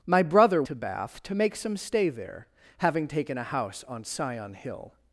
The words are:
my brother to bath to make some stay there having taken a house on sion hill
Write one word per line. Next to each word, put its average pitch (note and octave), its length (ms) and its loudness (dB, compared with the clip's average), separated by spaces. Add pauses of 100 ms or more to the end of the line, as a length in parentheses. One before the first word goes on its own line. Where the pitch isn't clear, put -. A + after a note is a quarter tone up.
my F3+ 160 6
brother F3+ 420 6
to B2+ 100 -8
bath G2 480 -6
to G3 120 -8
make G#3+ 200 0
some G#3+ 220 -6
stay G3+ 320 0
there G2+ 380 -10 (320)
having D#3+ 280 2
taken C#3+ 300 -2
a A#2+ 80 -6
house A2+ 420 -4
on A#2 160 -10
sion A#2 500 -6
hill - 400 -12 (200)